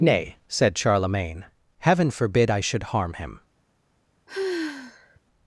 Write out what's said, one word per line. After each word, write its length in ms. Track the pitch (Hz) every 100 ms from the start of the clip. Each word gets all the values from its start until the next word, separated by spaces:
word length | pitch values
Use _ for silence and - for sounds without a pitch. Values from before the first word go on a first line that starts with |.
"Nay," 340 | 165 101 78 - _
said 280 | - 113
Charlemagne, 680 | - 120 101 95 98 85 80 - _ _ _
"Heaven 280 | 160 180 160
forbid 400 | - 117 120 113
I 100 | 104
should 300 | - 107 95
harm 240 | 110 87
him. 260 | - 73 50 _ _ _ _ _ _ _ _ _ 392 381 349 311 277 254 - _ _ _ _